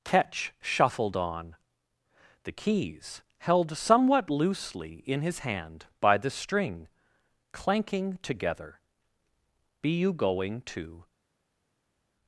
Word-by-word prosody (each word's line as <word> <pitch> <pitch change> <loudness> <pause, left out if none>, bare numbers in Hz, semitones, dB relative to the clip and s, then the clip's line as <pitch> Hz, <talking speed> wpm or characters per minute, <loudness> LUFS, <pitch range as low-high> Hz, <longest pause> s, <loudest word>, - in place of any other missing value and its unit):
Ketch - - +2
shuffled 100 -2 +2
on; 85 -2 -4 0.9
the - - -8
keys, 190 - -3 0.2
held 170 -2 +2
somewhat 255 - +6
loosely 145 - -2
in 135 +2 -1
his 175 +2 -3
hand 85 - -6
by 100 0 +7
the 135 - -3
string, 160 - -3 0.6
clanking 195 -2 -1
together. 140 - -5 1.0
"Be 160 +4 0
you 190 +2 +2
going 95 - -1
to 85 -6 -11
145 Hz, 100 wpm, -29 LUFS, -, 1.0 s, by